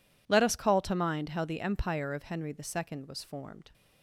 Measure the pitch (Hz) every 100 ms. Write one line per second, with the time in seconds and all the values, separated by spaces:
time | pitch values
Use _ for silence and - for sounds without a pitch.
0 | _ _ - 208 233 - 220 190 - 180
1 | 170 156 151 165 160 160 190 202 185 156
2 | 139 143 - 165 151 147 156 175 165 147
3 | 135 135 - 143 135 110 - _ _ _